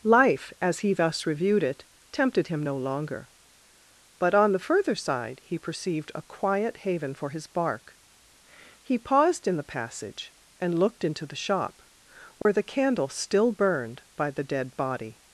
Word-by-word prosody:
Life, 235 +4 +6
as 180 -2 +1
he 200 -2 +2
thus 165 -3 +1
reviewed 185 +6 +2
it, - - -2 0.3
tempted 265 -4 +2
him 160 -4 -3
no 140 -2 -2
longer; 135 +2 -5 0.9
but 180 +1 +2
on 205 0 +7
the 190 - +2
further 325 - +2
side 130 -5 -4
he 170 - -5
perceived 160 -1 -5
a 155 - -8
quiet 200 +6 -1
haven 170 -8 -3
for 145 0 -7
his 160 0 -8
bark. 170 -2 -4 0.8
He 255 -2 0
paused 285 +7 +4
in 190 -3 +2
the 145 - -5
passage, 120 -6 -8 0.3
and 175 -2 0
looked 195 +2 +2
into 155 -2 -2
the 145 0 -13
shop, 195 +6 -2 0.6
where 210 - +4
the 210 - +2
candle 270 - +1
still 210 - +2
burned 175 - 0
by 150 -1 -1
the 145 +1 -5
dead 135 -2 -4
body. 130 -6 -5
175 Hz, 165 wpm, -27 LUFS, 145-205 Hz, 0.9 s, on